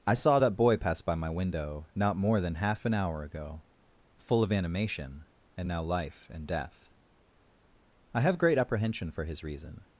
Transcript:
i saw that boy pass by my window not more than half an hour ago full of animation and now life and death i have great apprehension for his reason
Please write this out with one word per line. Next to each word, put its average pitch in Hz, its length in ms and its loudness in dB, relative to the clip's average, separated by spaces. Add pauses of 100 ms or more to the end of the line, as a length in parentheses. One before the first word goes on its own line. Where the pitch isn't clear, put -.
i 101 100 4
saw 143 240 6
that 123 180 4
boy 117 220 6
pass 82 240 -2
by 85 140 0
my 82 140 -2
window 80 640 -4
not 101 220 0
more 101 240 2
than 87 160 0
half 104 300 -2
an 113 80 2
hour 85 300 -2
ago 76 400 -10 (540)
full 117 260 2
of 98 80 0
animation 85 720 -2 (320)
and 90 120 -4
now 85 160 -2
life 82 480 -4
and 80 160 -12
death - 440 -6 (1200)
i 117 80 0
have 170 160 2
great 165 220 4
apprehension 110 520 -2
for 78 140 -6
his 78 180 -8
reason 76 440 -10 (140)